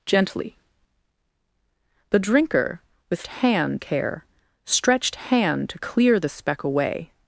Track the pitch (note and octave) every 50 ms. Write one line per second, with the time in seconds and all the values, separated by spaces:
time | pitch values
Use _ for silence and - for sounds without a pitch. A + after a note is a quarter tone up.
0 | _ - - G3 F#3+ - - - - - _ _ _ _ _ _ _ _ _ _
1 | _ _ _ _ _ _ _ _ _ _ _ _ _ _ _ _ _ _ _ _
2 | _ _ - G#3 F#3+ G#3 A#3 C#4+ D#4+ D#4 - C#3 - - - F3 _ _ _ _
3 | _ _ F3 - - - - - - B3 A3+ F3 D3+ C#3 C#3 - - - D#3 C#3
4 | - - - E3 _ _ _ _ _ _ _ _ _ - - - - - B3+ B3+
5 | - - - - - - B3+ B3 G#3+ E3 D3 C#3 C#3 - - - - - - A#3
6 | A#3+ B3 A#3 G3 E3 C#3+ - - - - D3 - - C#3+ C#3 C#3+ C#3 - - -
7 | E3 _ _ _ _